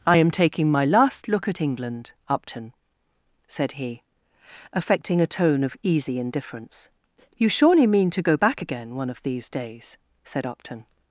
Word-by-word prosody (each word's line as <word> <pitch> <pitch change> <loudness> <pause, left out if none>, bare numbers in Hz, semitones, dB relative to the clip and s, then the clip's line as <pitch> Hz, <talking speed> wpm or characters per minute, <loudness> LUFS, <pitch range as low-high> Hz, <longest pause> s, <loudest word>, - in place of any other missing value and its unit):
"I 175 0 +7
am 165 0 +5
taking 160 -3 +2
my 140 -1 +3
last 245 - +3
look 210 0 -1
at 180 -4 -3
England, 120 -4 -5 0.2
Upton," 120 -4 -5 0.8
said - - -4
he, 120 -3 -9 0.7
affecting 175 -1 0
a 165 - +4
tone 160 -5 +1
of 135 - -3
easy 150 -8 -1
indifference. 125 -2 -8 0.5
"You 225 -2 +2
surely 305 - +6
mean 200 -4 +3
to 185 - -1
go 160 -3 +3
back - - +1
again 120 -2 -8
one 135 -1 -5
of 125 - -11
these 125 -4 -5
days?" 115 -4 -9 0.3
said 135 -2 -6
Upton. 120 -2 -10
140 Hz, 160 wpm, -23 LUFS, 125-175 Hz, 0.8 s, I